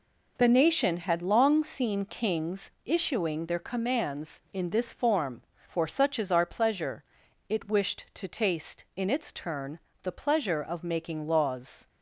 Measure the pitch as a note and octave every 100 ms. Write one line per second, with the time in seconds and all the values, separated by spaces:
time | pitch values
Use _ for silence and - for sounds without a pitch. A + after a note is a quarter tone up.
0 | _ _ _ - A#3+ A#3+ D#4+ - G3+ E3+
1 | F3+ E3+ F3 G#3+ C#4 D4+ D4+ - A#3+ G3+
2 | G3+ - A3 E3+ D#3+ F#3 - _ - D#4+
3 | - A#3 E3 D#3 E3 E3+ - A#3+ A#3 B3+
4 | D#3+ C#3+ D#3 - _ F#3+ F3 G#3 A#3 -
5 | A#3+ F#3+ C#3 A#2 _ _ - F3 E3 -
6 | C4+ - F#3 F3 F3 - A3+ F#3+ D3 A#2+
7 | _ _ _ _ _ A3 - G#3 G3 -
8 | - - F#3 - G#3+ E3 - - - -
9 | F#3+ D4+ - - F3+ D3 C3+ D#3+ _ _
10 | F#3 - - D#4 G#3+ D3+ C#3+ E3+ E3+ E3
11 | - D#3 D3+ D#3+ D3 B2+ B2+ - - _